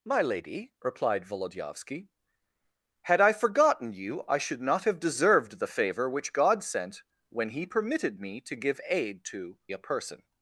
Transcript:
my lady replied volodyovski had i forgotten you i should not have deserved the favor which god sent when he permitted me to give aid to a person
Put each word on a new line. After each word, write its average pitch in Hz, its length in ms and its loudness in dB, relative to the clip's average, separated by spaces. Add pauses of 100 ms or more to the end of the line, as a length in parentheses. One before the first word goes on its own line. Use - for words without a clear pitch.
my 247 180 2
lady 160 520 -2 (100)
replied 107 420 0
volodyovski 92 800 -8 (920)
had 175 200 4
i 208 120 8
forgotten 214 600 2
you 98 340 -6
i 143 100 2
should 139 240 -4
not 139 240 0
have 196 140 0
deserved 156 600 2
the 101 80 0
favor 113 420 0
which 139 240 -6
god 185 300 4
sent 95 400 -6 (260)
when 113 200 -4
he 143 160 -6
permitted 208 560 -2
me 98 220 -10
to - 140 -10
give 135 320 -2
aid 110 380 -2
to 92 320 -10 (140)
a 95 60 -6
person - 460 -8 (180)